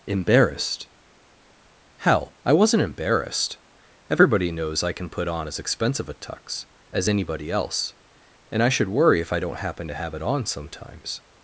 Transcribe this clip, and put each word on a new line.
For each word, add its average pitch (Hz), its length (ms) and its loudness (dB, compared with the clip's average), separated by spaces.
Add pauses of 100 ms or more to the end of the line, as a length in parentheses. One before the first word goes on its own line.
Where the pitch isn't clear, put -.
"Embarrassed, 101 800 2 (1080)
hell! 107 460 2
I 131 100 4
wasn't 202 300 6
embarrassed. 82 720 -2 (520)
Everybody 117 420 4
knows 80 320 -4
I 87 100 -2
can 87 160 -8
put 87 180 -4
on 82 200 -4
as 78 120 -8
expensive 131 500 -2
a 73 40 -8
Tux. - 520 -12 (260)
as 101 180 0
anybody 82 440 -2
else, - 420 -4 (560)
and 110 140 2
I 127 60 4
should 117 200 2
worry 120 300 6
if 85 120 -4
I 87 80 0
don't 82 200 -4
happen 87 280 -6
to 73 60 -6
have 80 200 -6
it 78 80 -6
on 117 240 0
sometimes. - 760 -10 (220)